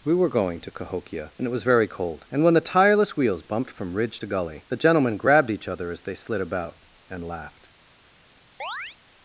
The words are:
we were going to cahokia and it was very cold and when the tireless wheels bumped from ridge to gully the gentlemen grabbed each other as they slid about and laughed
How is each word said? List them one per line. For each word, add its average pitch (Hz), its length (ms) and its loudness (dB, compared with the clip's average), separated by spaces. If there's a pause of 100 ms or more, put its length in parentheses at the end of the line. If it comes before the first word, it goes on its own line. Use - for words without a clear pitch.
we 156 120 2
were 180 140 2
going 92 320 0
to - 100 -12
cahokia 85 680 -8
and 123 80 -4
it 120 60 -2
was 120 100 -4
very 117 260 4
cold 85 440 -6
and 139 120 0
when 170 120 6
the 165 120 4
tireless 208 480 4
wheels 104 280 0
bumped 117 260 -4
from 90 240 -8
ridge 113 260 -2
to 107 100 -8
gully 87 400 -4
the 123 80 -4
gentlemen 139 400 4
grabbed 135 340 4
each 101 160 -4
other 87 240 -6
as 85 120 -10
they 95 120 -8
slid 104 260 -6
about 85 360 -6 (340)
and 87 160 -8
laughed 82 440 -14 (1500)